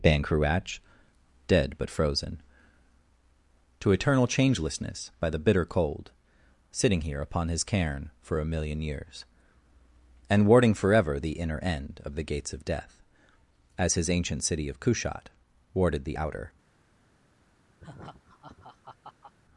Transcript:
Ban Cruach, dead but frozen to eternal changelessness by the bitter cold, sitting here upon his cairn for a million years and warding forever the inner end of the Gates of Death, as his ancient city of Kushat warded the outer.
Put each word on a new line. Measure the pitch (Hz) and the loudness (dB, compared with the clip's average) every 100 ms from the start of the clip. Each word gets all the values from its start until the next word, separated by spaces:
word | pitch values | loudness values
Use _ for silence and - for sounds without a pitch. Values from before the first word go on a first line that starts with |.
Ban | 82 76 | 6 4
Cruach, | 69 78 73 85 - - _ - _ _ _ _ - | 2 2 2 0 -4 -14 _ -20 _ _ _ _ 2
dead | 90 69 71 | 2 2 -4
but | 65 | -6
frozen | - 76 71 78 85 - _ _ _ _ _ _ _ _ _ _ _ _ _ | 0 0 0 -6 -12 -16 _ _ _ _ _ _ _ _ _ _ _ _ _
to | 110 | 2
eternal | 95 - 135 123 | 2 4 2 2
changelessness | - 135 110 78 - - - - _ | 2 2 2 -2 -6 -10 -10 -16 _
by | 82 | -4
the | 78 | 0
bitter | 78 95 | 2 2
cold, | 80 - 78 78 - _ _ _ _ _ _ | 2 0 0 -4 -12 _ _ _ _ _ _
sitting | - 131 90 | -2 0 0
here | 76 69 | -2 -6
upon | 73 90 85 | -4 -4 -2
his | 82 | -2
cairn | - 101 80 69 76 _ | 0 0 0 -4 -10 _
for | - 80 | -4 -4
a | 78 | -2
million | 80 76 76 | -2 -4 -4
years | 78 69 - - - _ _ _ _ _ _ _ _ - - | -6 -8 -12 -18 -20 _ _ _ _ _ _ _ _ -20 0
and | 101 104 | 2 8
warding | 123 120 | 8 8
forever | 104 98 110 80 71 | 4 4 4 2 -2
the | 78 80 | -4 -4
inner | 82 76 | -4 -2
end | 90 76 71 - | -4 -4 -6 -12
of | - 73 | -10 -8
the | |
Gates | 76 73 - | -6 -6 -6
of | 71 - | -10 -6
Death, | 76 - _ _ _ _ _ _ _ _ - | -6 -8 _ _ _ _ _ _ _ _ -2
as | 87 | 0
his | - 82 | 0 0
ancient | 87 85 71 | 0 0 -4
city | - 80 71 | -2 -2 -4
of | 67 | -2
Kushat | - 113 - - - _ _ _ _ | 0 0 -2 -8 -16 _ _ _ _
warded | 92 90 76 | 0 2 0
the | 67 65 | -4 -4
outer. | 76 50 - _ _ _ _ _ _ _ _ _ _ _ _ _ - - - - _ _ - - - - - - - _ - _ _ | -4 -6 -12 _ _ _ _ _ _ _ _ _ _ _ _ _ -20 -18 -18 -20 _ _ -20 -20 -20 -20 -20 -20 -20 _ -20 _ _